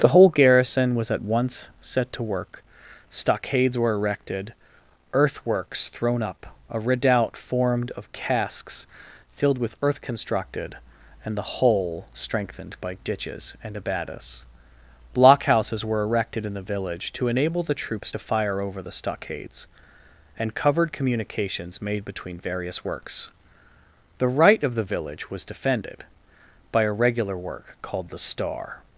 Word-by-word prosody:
The - - +8
whole 185 +1 +11
garrison 130 -4 +7
was 115 0 -1
at 110 - 0
once 120 +3 -1
set 125 -1 0
to - - -4
work, 100 -5 -6 0.5
stockades 130 -2 +2
were 115 -2 +2
erected, 105 0 -4 0.6
earthworks - - +1
thrown 120 -1 -1
up, 100 -5 -6 0.2
a 115 - -3
redoubt 125 0 +3
formed 125 -1 -1
of - - -13
casks - - -2 0.5
filled 140 -2 +2
with 115 -2 -4
earth 145 0 0
constructed, 120 -4 -4 0.5
and 110 0 -4
the 105 - -5
whole 95 -9 +1
strengthened - - -6
by 90 0 -7
ditches - - -4
and 110 -1 -9
abattis. - - -5 0.7
Blockhouses 125 -4 +7
were 110 -1 -1
erected 115 0 -1
in 105 - -5
the 100 - -6
village 95 -3 -4
to 125 - -2
enable 155 +8 +1
the 150 - -1
troops 110 -7 -4
to - - -3
fire 105 -3 -1
over 100 -1 -6
the 90 - -11
stockades, - - -4 0.7
and 110 0 -4
covered 155 +3 +3
communications 105 - -3
made 105 0 -4
between 90 -4 -9
various 90 -1 -4
works. - - -3 0.9
The 125 - +2
right 160 +10 +7
of 130 -4 0
the 115 - 0
village 95 - -6
was - - -3
defended - - -3 0.7
by 115 - +4
a 105 - +2
regular 115 -3 +1
work 90 0 -10
called - - -7
the - - -11
Star. - - -1
115 Hz, 140 wpm, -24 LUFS, 100-125 Hz, 0.9 s, whole